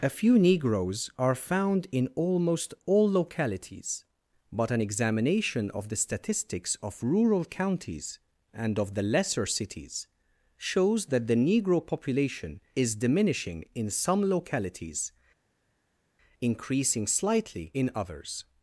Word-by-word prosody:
A 135 - +3
few 225 - +6
Negroes 120 - +3
are 130 0 +3
found 190 +7 0
in 130 0 +1
almost 170 0 +1
all 210 +3 +6
localities, 165 - -2 0.5
but 115 +3 -1
an 120 -2 +2
examination 110 - +1
of 105 +1 -8
the 110 - -6
statistics 210 - -1
of 105 +2 -10
rural 195 - +3
counties 175 - -5 0.3
and 110 -1 -3
of 100 -1 -2
the 100 - -1
lesser 190 - +2
cities - - -4 0.5
shows 200 +2 +1
that 125 -5 0
the 115 - +3
Negro 180 - +3
population 135 - -3 0.2
is 120 -4 +2
diminishing 120 - +1
in 110 -4 -4
some 180 - +2
localities, 95 - -2 1.3
increasing 120 0 +1
slightly 110 - +1
in 130 -1 0
others. 100 -5 -7
130 Hz, 120 wpm, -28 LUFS, -, 1.3 s, few